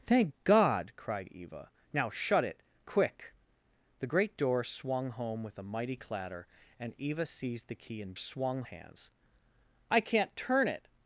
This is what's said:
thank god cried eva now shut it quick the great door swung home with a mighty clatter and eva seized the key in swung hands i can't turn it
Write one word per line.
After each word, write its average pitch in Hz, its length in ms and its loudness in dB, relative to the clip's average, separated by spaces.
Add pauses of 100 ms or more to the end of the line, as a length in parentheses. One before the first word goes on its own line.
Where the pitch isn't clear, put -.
thank 226 260 6 (100)
god 151 520 6
cried 101 360 -6
eva 80 380 -12 (240)
now 135 160 0
shut 170 340 2
it 101 180 -6 (240)
quick - 480 0 (680)
the 127 80 -6
great 175 300 0
door 127 280 2
swung 131 460 -4
home 113 340 -4
with 104 140 -10
a 98 40 -10
mighty 117 340 -4
clatter 92 520 -8 (300)
and 117 200 -8
eva 151 280 -2
seized 120 420 -6
the 113 80 -8
key 110 240 -10
in 95 160 -8
swung 131 500 -4
hands - 440 -16 (800)
i 226 100 8
can't 220 360 0
turn 254 320 2
it 104 200 -4 (180)